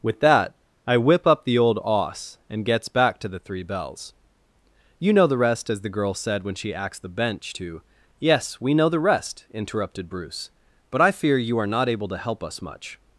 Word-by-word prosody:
With -, -, -3 dB
that -, -, +5 dB, 0.3 s
I 125 Hz, -1 st, +5 dB
whip 165 Hz, +9 st, +4 dB
up 155 Hz, -2 st, +5 dB
the 120 Hz, -1 st, +2 dB
old 115 Hz, -2 st, +4 dB
'oss 105 Hz, -3 st, -3 dB
and 110 Hz, 0 st, -6 dB
gets 115 Hz, -1 st, 0 dB
back 125 Hz, 0 st, +3 dB
to 110 Hz, -, -8 dB
the 95 Hz, 0 st, -10 dB
Three 95 Hz, +1 st, -10 dB
Bells. 85 Hz, -, -9 dB, 0.9 s
You 205 Hz, +5 st, +3 dB
know 190 Hz, -4 st, +7 dB
the 135 Hz, -, 0 dB
rest, 120 Hz, -1 st, +1 dB
as 105 Hz, -3 st, -3 dB
the 110 Hz, -, -6 dB
girl 100 Hz, -1 st, -3 dB
said 100 Hz, 0 st, -4 dB
when 100 Hz, -1 st, -6 dB
she 105 Hz, +1 st, -6 dB
axed 100 Hz, 0 st, -8 dB
the 95 Hz, -, -13 dB
Bench 110 Hz, +3 st, -4 dB
to" 85 Hz, -3 st, -11 dB, 0.4 s
"Yes, -, -, +1 dB
we 130 Hz, +4 st, +1 dB
know 155 Hz, +1 st, +5 dB
the 165 Hz, -1 st, 0 dB
rest," -, -, 0 dB
interrupted 100 Hz, -4 st, -6 dB
Bruce, 90 Hz, -1 st, -10 dB, 0.4 s
"but -, -, +1 dB
I 190 Hz, -, +8 dB
fear 155 Hz, -8 st, +1 dB
you 120 Hz, -1 st, -1 dB
are 105 Hz, -, -1 dB
not 120 Hz, +4 st, 0 dB
able 105 Hz, -4 st, -3 dB
to 95 Hz, -, -6 dB
help -, -, -6 dB
us -, -, -9 dB
much." -, -, -13 dB
110 Hz, 215 wpm, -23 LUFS, 100-125 Hz, 0.9 s, I